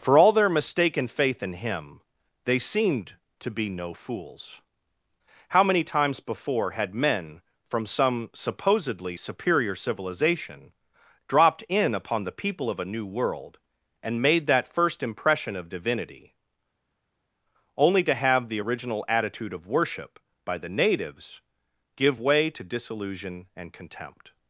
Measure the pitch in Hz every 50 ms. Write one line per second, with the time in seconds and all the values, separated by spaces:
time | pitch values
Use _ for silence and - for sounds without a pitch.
0 | - 131 135 151 175 214 208 214 208 196 170 156 147 - - 175 175 170 - 147
1 | 131 117 - - 143 135 123 - 104 95 90 87 107 117 98 85 73 71 73 73
2 | _ _ _ _ _ _ _ _ _ 123 127 123 - - - 208 226 190 147 113
3 | 92 - - _ _ _ _ _ - 123 107 117 110 101 95 87 87 87 82 -
4 | - - 120 98 82 71 69 - - - - - _ _ _ _ _ _ _ _
5 | _ _ _ _ _ _ _ - _ _ - 180 202 190 185 180 156 - - 151
6 | 147 143 135 - _ - 113 - - 151 131 117 104 92 90 110 107 95 95 117
7 | 143 151 123 95 82 80 87 82 _ _ _ _ _ _ - 117 110 101 - -
8 | 135 131 123 117 117 104 - - - 120 107 - - 196 208 220 156 135 107 87
9 | 90 90 90 87 - - - - - 175 170 147 120 101 95 - - 123 110 92
10 | 95 92 90 90 139 165 175 160 - - 76 71 71 - _ _ _ _ _ _
11 | _ _ _ _ _ - 135 147 165 156 156 - - - 175 208 196 139 110 95
12 | - - 117 107 98 90 - - - 202 190 - 139 113 101 90 90 92 104 113
13 | 107 98 95 117 127 101 85 71 65 - - _ _ _ _ _ _ _ _ _
14 | - 113 120 117 123 143 170 170 151 151 139 127 - - - 170 170 170 - -
15 | 139 117 107 - - 156 151 143 - 120 101 92 87 85 95 87 85 117 120 110
16 | 85 - - 65 - _ _ _ _ _ _ _ _ _ _ _ _ _ _ _
17 | _ _ _ _ _ _ _ _ _ _ _ _ _ _ _ - 143 175 190 190
18 | 175 156 135 117 131 131 131 131 120 110 110 104 101 107 123 117 117 123 110 107
19 | - - 113 113 110 104 - - 113 101 90 85 80 92 120 160 165 - - -
20 | 73 - _ - _ _ _ _ _ 92 90 85 80 82 92 120 175 214 196 135
21 | 90 76 71 - - - - - _ _ _ _ _ _ _ _ _ _ _ -
22 | 131 143 135 113 117 139 147 151 156 160 - - - 87 117 117 - - 113 107
23 | 104 98 98 90 98 92 90 90 90 _ _ 90 87 80 - - 92 76 - -
24 | 82 69 _ _ _ - _ _ _